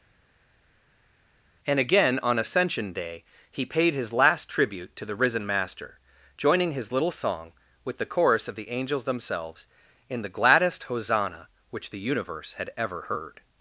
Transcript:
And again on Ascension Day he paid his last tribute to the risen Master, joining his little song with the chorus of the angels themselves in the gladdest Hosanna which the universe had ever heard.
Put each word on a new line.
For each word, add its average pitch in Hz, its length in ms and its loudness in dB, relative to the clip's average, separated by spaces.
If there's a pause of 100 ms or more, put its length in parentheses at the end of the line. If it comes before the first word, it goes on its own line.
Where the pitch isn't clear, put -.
(1700)
And 143 120 2
again 131 440 4
on 120 160 2
Ascension 113 540 -2
Day 85 320 -8 (260)
he 131 160 -6
paid 165 280 2
his 120 180 -4
last 139 360 4
tribute 101 480 -2
to - 80 -8
the 104 120 -6
risen 113 300 0
Master, 98 540 -4 (380)
joining 175 340 4
his 117 200 -4
little 147 200 2
song 82 400 -4 (320)
with 123 140 -8
the 110 80 -2
chorus 131 420 4
of 104 80 -10
the 104 140 -12
angels 131 340 -2
themselves 92 640 -6 (400)
in 123 140 -4
the 101 60 -6
gladdest 135 560 4
Hosanna 104 640 -2 (220)
which - 200 -8
the 101 100 -8
universe 95 540 -4
had - 220 -6
ever 95 260 -4
heard. 80 400 -8 (180)